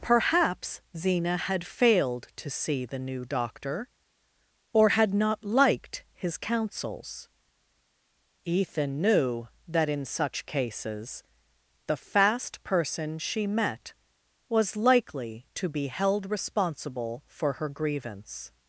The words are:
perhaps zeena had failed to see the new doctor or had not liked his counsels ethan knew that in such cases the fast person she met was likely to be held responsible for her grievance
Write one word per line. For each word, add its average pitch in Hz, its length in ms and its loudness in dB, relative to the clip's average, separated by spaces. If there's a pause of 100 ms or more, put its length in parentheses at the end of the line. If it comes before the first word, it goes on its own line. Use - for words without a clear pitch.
perhaps 240 800 2 (160)
zeena 175 400 0
had 185 280 -2
failed 156 720 2
to - 140 -10
see 135 360 -2
the 131 140 -6
new 131 240 -6
doctor 139 680 -4 (840)
or 214 160 8
had 196 240 4
not 214 320 0
liked 214 580 2 (100)
his - 240 -4
counsels - 920 -6 (1160)
ethan 160 560 0
knew 131 460 2 (200)
that 160 220 2
in 143 160 -2
such - 400 -4
cases 113 760 -4 (640)
the 156 100 0
fast - 680 0
person 160 540 -2
she 214 280 -4
met 202 480 -4 (540)
was 220 280 2
likely 208 760 2
to - 140 -4
be 143 200 -2
held 196 420 0
responsible 139 960 -4
for 143 280 -2
her 156 140 -4
grievance 139 840 -6 (160)